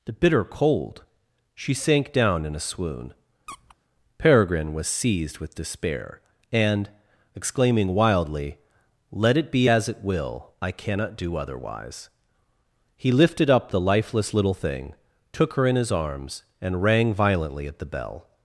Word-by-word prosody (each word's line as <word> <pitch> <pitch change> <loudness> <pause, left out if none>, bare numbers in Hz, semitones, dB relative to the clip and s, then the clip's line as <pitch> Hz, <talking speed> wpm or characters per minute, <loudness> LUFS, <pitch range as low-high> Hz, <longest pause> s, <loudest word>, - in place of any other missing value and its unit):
The 120 - -9
bitter 160 +7 +4
cold!" 145 -1 -1 0.5
She 140 - -3
sank 145 +1 +2
down 105 - +2
in 75 0 -7
a - - -8
swoon; 75 -9 -6 1.0
Peregrine 80 -6 +4
was 80 0 -4
seized 85 - -1
with - - -12
despair, - - -7 0.3
and 105 -2 +1 0.5
exclaiming 115 -8 +1
wildly, 85 -9 +1 0.5
"Let 115 +8 +3
it 160 - -2
be 125 -2 +4
as 115 0 +4
it 115 - -9
will, 95 -5 -5
I 90 +1 -3
cannot 105 +3 -5
do 85 -2 -5
otherwise" 70 -4 -10 0.9
he 130 - 0
lifted 165 +2 +5
up 120 -5 +4
the 95 - 0
lifeless 105 +3 0
little 100 -2 +2
thing, 70 -6 -7 0.4
took 160 -1 0
her 135 -1 +2
in 125 0 +3
his 120 -2 0
arms, 70 -8 -5 0.2
and 90 -1 -4
rang 110 +1 +4
violently 80 -9 0
at 70 - -13
the - - -8
bell. - - -10
105 Hz, 145 wpm, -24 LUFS, 80-120 Hz, 1.0 s, lifted